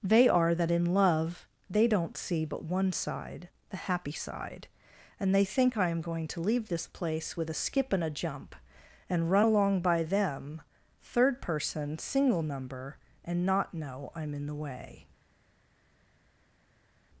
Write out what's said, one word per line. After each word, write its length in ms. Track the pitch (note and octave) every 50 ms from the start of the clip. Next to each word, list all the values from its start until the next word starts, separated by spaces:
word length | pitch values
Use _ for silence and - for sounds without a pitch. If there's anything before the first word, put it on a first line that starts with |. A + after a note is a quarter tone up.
| -
They 240 | F3+ A3 A3+ C4
are 280 | B3 - F3 E3 E3+ E3+
that 160 | E3 E3+ D#3+
in 220 | E3+ F3 F3 E3+ F3+
love 520 | G3 G3 F#3 D#3+ D#3 D#3+ E3 F3 - - _ _ _ _ -
they 180 | F3 G#3 A3+
don't 300 | A#3 G#3+ F#3 E3 - -
see 260 | - - - F3 D#3+ D#3+
but 200 | D3+ D3+ - -
one 280 | D#3 F3+ F#3 G3 F#3+
side 580 | F3 - - D3+ C#3 C#3+ C#3+ - C#3+ - F3 F3 _ _ _ _
the 80 | -
happy 340 | E3+ - - F3+ F3 - C#3+
side 560 | D3+ - - - - - - - - - - - _ _ _ - - - - - - _
and 140 | G3+ F#3+ F#3+
they 120 | G3 G3+
think 320 | - - - B3+ B3+ -
I 120 | A3+ F#3 E3+
am 120 | E3 E3+
going 260 | D#3 E3+ E3 E3 D#3+ D#3
to 120 | - E3+
leave 280 | E3 G3 A#3 B3 G#3+ -
this 180 | F3 E3 -
place 500 | - - - F3 E3 D#3+ D#3+ - - -
with 140 | E3+ D#3+ D#3
a 100 | D#3 -
skip 320 | - - - C4+ C4+ -
and 120 | G3 F3+ E3
a 60 | D#3+
jump 460 | D3+ - - D#3 C#3 C#3 - - - - - - - - - - - - _ _
and 220 | F#3 E3 E3 E3
run 160 | F#3 G3+
along 380 | G#3+ A3+ A3 G#3 G3+ G3 G3 F#3
by 220 | F3 F3+ E3+ E3
them, 600 | E3 D#3 F#3+ G3+ G3+ D#3+ C3+ C3+ C3+ C#3+ D#3 D#3 - _ _ _ _ _ _ _
third 380 | _ - - A#3+ B3 C#4 B3+ -
person, 580 | - - E3 D3+ - - - D#3 D3 D3 D3+ D3+
single 440 | - - - C4+ C#4 C4+ G#3 E3+
number, 540 | D#3 D3+ C#3+ C3+ C3 B2+ C3+ B2+ C3 C#3 C#3 - _ _ _ _ -
and 220 | - F3 F3 F3+
not 280 | F#3+ F#3+ G3 - - -
know 360 | D#3+ D#3 C#3 B2+ C3+ C#3+ - -
I'm 180 | D#3 D#3 D3+ D3
in 140 | C#3+ D3 D3
the 60 | D3+
way. 520 | D3 D3+ C#3+ B2+ B2 - - - - - _ _ _ _ _ _ _ _ _ _ _ _ _ _ _ _ _ _ _ _ _ _ _ _ _ _ _ _ _ _ _ _ _ _ _ _ _ _ _ _ _ C#2+ _